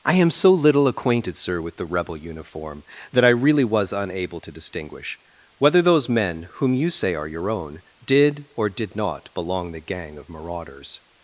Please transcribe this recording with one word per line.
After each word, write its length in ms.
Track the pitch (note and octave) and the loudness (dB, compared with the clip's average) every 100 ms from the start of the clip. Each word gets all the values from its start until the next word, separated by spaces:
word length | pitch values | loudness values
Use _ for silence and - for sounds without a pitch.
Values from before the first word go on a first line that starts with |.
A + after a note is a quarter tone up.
"I 100 | - | 4
am 180 | F#3 E3+ | 4 4
so 200 | - F#3+ | 6 4
little 360 | F#3 D3+ C#3+ C#3 | 6 4 4 2
acquainted, 500 | - C3 A#2+ G#2+ D#2+ | 0 0 0 -2 -4
sir, 240 | - F2 | -4 -4
with 160 | E2 - | -6 -8
the 80 | |
rebel 320 | E2+ F2 E2+ D#2+ | -4 -4 -4 -10
uniform, 680 | E2 D#2+ D#2 D#2+ D#2 D2 - - - | -10 -14 -12 -12 -12 -12 -18 -20 -2
that 120 | C3 | 4
I 60 | A#2+ | 6
really 340 | A#2+ C#3 D3+ | 6 4 4
was 300 | A#2 G#2+ G2 | 4 2 0
unable 460 | G2+ G2 F#2 F2+ E2 | -2 -4 -4 -6 -6
to 100 | - | -12
distinguish, 680 | D2+ - F2 D2+ C#2 - - _ _ _ _ | -10 -8 -6 -10 -12 -14 -16 _ _ _ _
whether 220 | C#3+ F3 | 4 4
those 280 | F3 E3 C3 | 4 2 2
men, 400 | A#2 F#2+ E2 E2+ | 0 0 -4 -12
whom 200 | - C3 | -4 0
you 160 | C3 E3 | 0 -2
say 240 | - F#2+ | -2 -2
are 140 | D#2+ D#2 | -2 -6
your 220 | D#2+ F#2+ | -6 -4
own, 340 | G#2+ D#2 E2 _ _ | -4 -6 -12 _ _
did 440 | - C3+ D3 D3 C#3+ | 0 4 4 0 -12
or 120 | - G#2 | -4 -4
did 280 | F#2+ G#2 | -2 -6
not 340 | G#2 G2+ D2 - | -4 -4 -4 -10
belong 380 | F#2 E2+ F#2 F2 | -8 -4 -4 -4
the 80 | D#2+ | -10
gang 340 | D#2+ F2+ D#2+ D2+ | -8 -8 -8 -14
of 140 | C#2 | -14
marauders." 720 | E2 E2 F2 D#2 C#2 C#2 - _ _ | -14 -10 -10 -10 -14 -14 -14 _ _